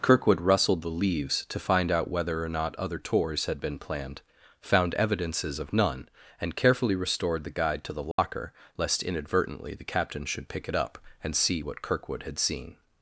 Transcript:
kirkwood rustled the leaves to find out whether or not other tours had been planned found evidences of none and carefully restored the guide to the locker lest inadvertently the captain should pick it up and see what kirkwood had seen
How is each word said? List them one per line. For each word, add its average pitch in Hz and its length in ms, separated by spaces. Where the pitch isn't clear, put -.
kirkwood 104 400
rustled 95 400
the 82 80
leaves 82 600
to 101 100
find 90 320
out 85 180
whether 82 340
or 82 60
not 80 260
other 85 220
tours 80 480
had 78 140
been 73 180
planned 69 440
found 90 360
evidences 85 640
of 73 140
none 82 360
and 87 160
carefully 127 400
restored 87 480
the 76 80
guide 76 320
to - 100
the 73 100
locker - 480
lest - 260
inadvertently - 720
the - 80
captain 85 420
should - 220
pick - 200
it - 80
up 69 220
and 78 120
see 82 260
what 73 240
kirkwood - 400
had 76 160
seen 64 380